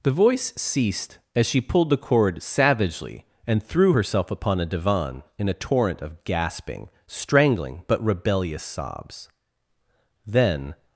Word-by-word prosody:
The 140 - +3
voice 245 - +3
ceased 115 -9 -2 0.2
as 120 -1 +4
she 135 - +2
pulled 165 +6 +1
the 145 - +4
cord 110 -9 +1
savagely 120 - 0 0.2
and 110 -2 +1
threw 180 - +4
herself 105 - 0
upon 95 -2 -2
a 85 - -1
divan 85 -6 -2 0.2
in 100 -1 -1
a 95 - -2
torrent 120 - -1
of 80 +3 -12
gasping, 85 -1 -5 0.2
strangling, 120 - +2
but - - +1
rebellious 95 -5 -1
sobs. - - -10 1.0
Then 105 - +1
105 Hz, 135 wpm, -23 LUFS, 85-135 Hz, 1.0 s, as